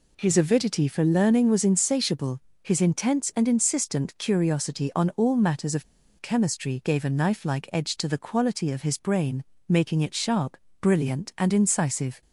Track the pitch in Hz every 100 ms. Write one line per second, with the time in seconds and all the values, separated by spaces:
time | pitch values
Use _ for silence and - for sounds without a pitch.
0 | _ - 196 175 156 240 226 - 143 -
1 | 160 170 208 233 233 214 196 185 - 269
2 | - 156 139 131 - _ - 175 180 -
3 | 226 277 - - 233 233 - 285 - 143
4 | 139 - - 190 165 151 - - 139 -
5 | 175 - 240 262 190 147 156 151 - _
6 | _ _ - 233 190 - 139 131 - 147
7 | 139 139 170 214 156 135 - 165 151 -
8 | 156 147 - 233 247 - 156 135 151 143
9 | - 196 139 127 - - - 170 160 156
10 | 151 - - 226 131 - - - 190 185
11 | 131 131 202 - 185 202 202 - 151 -
12 | 131 - _